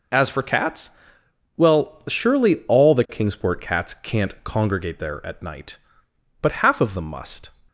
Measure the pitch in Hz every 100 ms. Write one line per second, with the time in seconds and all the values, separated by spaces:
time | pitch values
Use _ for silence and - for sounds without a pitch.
0 | _ 127 135 - - 127 311 - - _
1 | _ _ _ _ _ - 165 156 - -
2 | - - 233 277 233 160 - 120 151 127
3 | 113 - 104 - 95 87 - 87 92 -
4 | - 113 98 - - - 107 95 85 80
5 | 78 76 87 - 87 69 - - _ _
6 | _ _ _ _ 151 - - - 117 92
7 | 78 69 - - - _ _